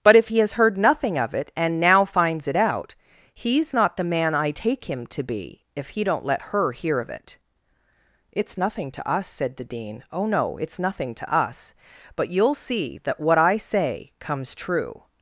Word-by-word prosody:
But 210 +1 +11
if 225 -1 +8
he 225 0 +2
has 210 -2 +3
heard 225 -4 +4
nothing 225 - +3
of 115 -3 -1
it 145 - -4
and 165 0 0
now 190 +3 +7
finds 170 -6 +1
it 140 - -2
out, 220 - 0 0.4
he's 280 +5 +1
not 215 -7 +3
the 185 - -2
man 165 -2 0
I 150 0 +1
take 230 - -2
him 120 -3 -7
to 145 - -3
be 110 -8 -9
if 140 -1 -8
he 215 - -3
don't 195 - -1
let - - -3
her - - +2
hear - - -2
of - - -10
it." - - -10 0.9
"It's 210 -1 -3
nothing 185 -8 -3
to - - -9
us," 190 0 0
said 130 - -1
the 125 - -9
Dean. 115 0 -10
"Oh, 190 +5 -2
no; 205 -3 0
it's 155 - -5
nothing 180 -10 -4
to - - -4
us. - - 0 0.4
But - - -2
you'll 215 +10 +3
see 245 -6 -2
that - - -4
what 160 +1 +4
I 180 +6 +5
say 205 -4 -1
comes 135 -4 -2
true." - - -4
180 Hz, 205 wpm, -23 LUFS, 145-215 Hz, 0.9 s, But